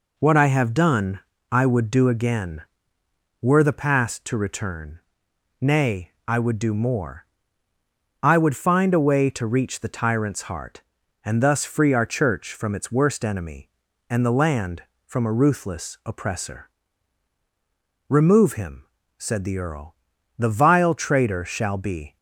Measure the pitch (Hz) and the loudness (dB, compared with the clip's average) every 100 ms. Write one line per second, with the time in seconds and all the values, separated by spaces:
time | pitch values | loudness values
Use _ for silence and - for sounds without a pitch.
0 | _ _ 143 156 143 135 117 117 170 120 | _ _ 2 4 4 2 0 2 2 2
1 | 95 95 _ _ _ 120 131 120 110 127 | -2 -6 _ _ _ 0 2 2 0 2
2 | 127 117 120 117 90 78 - _ _ _ | 2 0 -2 -4 -6 -10 -16 _ _ _
3 | _ _ _ _ 120 151 147 - 143 135 | _ _ _ _ 2 4 2 0 0 0
4 | 117 - - 117 98 - 101 82 76 82 | 0 -6 -8 -4 -4 -4 -8 -8 -12 -16
5 | _ _ _ _ _ _ 135 151 135 95 | _ _ _ _ _ _ 0 0 0 -4
6 | 87 _ - 117 117 107 113 104 120 117 | -10 _ -4 -2 -2 -2 -2 -2 -2 -4
7 | 76 67 _ _ _ _ _ _ _ _ | -6 -14 _ _ _ _ _ _ _ _
8 | _ _ 139 165 160 127 185 180 190 175 | _ _ 2 4 4 2 0 2 2 2
9 | 143 139 139 - 113 127 131 - 110 - | 4 2 2 -2 -2 -2 -2 -6 -10 -4
10 | 117 113 107 95 - 82 62 - _ _ | -2 -2 -4 -8 -10 -10 -10 -20 _ _
11 | _ _ 107 113 139 143 - - 151 127 | _ _ -4 0 2 0 -4 2 2 2
12 | 113 - 143 92 - - 110 98 - 120 | 0 0 0 0 -8 -8 -6 -6 -4 0
13 | 143 - 110 98 82 69 - _ _ _ | 0 0 -4 -4 -8 -12 -20 _ _ _
14 | _ 120 123 123 160 131 92 85 _ _ | _ 0 2 2 2 0 -4 -8 _ _
15 | _ 131 113 113 143 131 101 85 - - | _ -4 -2 2 2 2 -6 -10 -12 -12
16 | - - 107 90 - 64 - _ _ _ | -12 -6 -6 -6 -10 -14 -20 _ _ _
17 | _ _ _ _ _ _ _ _ _ _ | _ _ _ _ _ _ _ _ _ _
18 | _ 143 160 214 185 - 85 67 _ _ | _ 4 6 6 6 0 -10 -12 _ _
19 | _ _ - 107 95 95 87 76 76 _ | _ _ -6 -4 -4 -6 -6 -10 -14 _
20 | _ _ _ - 117 107 151 175 175 156 | _ _ _ -4 -2 4 4 6 4 0
21 | - 139 120 90 87 - 107 98 101 85 | 0 2 2 -2 -6 -4 -4 -4 -6 -8
22 | 76 _ | -10 _